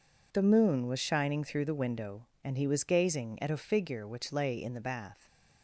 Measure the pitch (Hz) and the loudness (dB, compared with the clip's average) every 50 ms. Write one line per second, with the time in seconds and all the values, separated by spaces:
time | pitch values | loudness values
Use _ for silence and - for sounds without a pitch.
0 | _ _ _ _ _ _ - 202 190 202 214 226 226 202 147 127 120 120 127 131 | _ _ _ _ _ _ 0 2 6 6 8 8 6 6 4 2 0 -2 -2 -4
1 | - - 165 151 143 143 147 151 147 - - 147 147 147 156 143 131 123 120 113 | -2 0 0 0 2 0 0 -2 -4 -4 -4 -2 -2 -2 -2 -2 -2 -2 -2 -4
2 | 110 101 101 104 120 _ _ _ - 139 131 131 143 139 143 143 - - 180 175 | -6 -8 -10 -12 -16 _ _ _ -8 -6 -2 0 2 2 2 0 2 2 4 4
3 | 180 185 156 143 117 113 110 - - 147 156 139 - - 214 214 180 156 131 110 | 4 2 0 -2 -6 -6 -6 -6 -4 -4 -4 -4 -2 0 0 0 0 -2 -6 -8
4 | 104 104 117 120 - - 135 143 143 139 120 113 - 120 123 120 107 127 127 120 | -6 -8 -8 -10 -8 -4 -2 -2 0 0 -2 -2 -6 -6 -8 -6 -6 -6 -6 -6
5 | 104 95 104 - - _ _ _ _ _ _ _ | -8 -12 -16 -20 -20 _ _ _ _ _ _ _